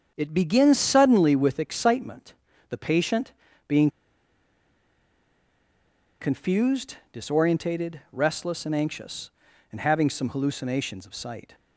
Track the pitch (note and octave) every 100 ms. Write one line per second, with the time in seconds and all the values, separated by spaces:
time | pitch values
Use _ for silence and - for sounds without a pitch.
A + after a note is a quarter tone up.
0 | _ - D3+ D#3+ E3 A3+ D4 C#4 - C4+
1 | C4+ A3+ D#3 C#3 C#3 C3 D#3 - F3 D3+
2 | A#2 F#2+ - _ _ _ _ - - D#3+
3 | - A3+ C4+ _ _ _ _ D3 D3+ _
4 | _ _ _ _ _ _ _ _ _ _
5 | _ _ _ _ _ _ _ _ _ _
6 | _ _ D3 C3 - F#3+ B3 C4+ - -
7 | _ A#2 - D3 E3 E3+ F3 E3+ E3+ D#3+
8 | _ B2 D#3 - F3 E3 D#3 D3+ D3+ -
9 | - - - _ _ _ _ G#2 D3 D#3
10 | D3 - B2+ C#3 C#3 - B2+ C3 - G2
11 | - - B2 A2+ - _ _